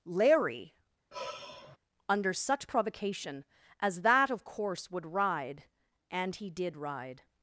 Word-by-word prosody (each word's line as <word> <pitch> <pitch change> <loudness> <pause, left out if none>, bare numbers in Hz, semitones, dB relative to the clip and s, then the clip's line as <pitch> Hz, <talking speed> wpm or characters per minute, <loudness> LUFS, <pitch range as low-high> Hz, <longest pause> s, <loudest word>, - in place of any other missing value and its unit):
Larry, 215 - +4 1.3
under 200 -1 +3
such 275 +9 -1
provocation 200 - -3 0.4
as 195 -3 0
that 260 +4 +8
of 240 -6 -4
course 200 -4 -5
would 180 -2 -7
ride, 165 -6 -1 0.5
and 185 +1 -3
he 205 -3 -10
did 175 -1 -5
ride. 140 -3 -8
185 Hz, 115 wpm, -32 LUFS, 165-210 Hz, 1.3 s, that